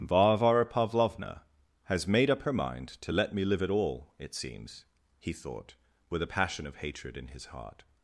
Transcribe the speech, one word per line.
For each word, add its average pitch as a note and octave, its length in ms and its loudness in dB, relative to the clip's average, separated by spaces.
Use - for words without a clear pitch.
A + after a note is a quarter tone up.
"Varvara A2 600 6
Pavlovna A2+ 760 0
has F2 240 0
made B2 240 6
up C3+ 100 0
her D3 120 -2
mind B1+ 360 -4
to - 100 -6
let F#2+ 240 0
me G2 100 0
live G2 180 2
at F#2 80 0
all, E2 480 -2
it D2 160 -14
seems," A1+ 520 -12
he E2+ 160 -6
thought - 400 -12
with E2+ 140 -2
a - 40 0
passion F2+ 400 -2
of C#2+ 100 -12
hatred C2+ 420 -10
in B1+ 100 -12
his C2+ 180 -16
heart. A1 380 -16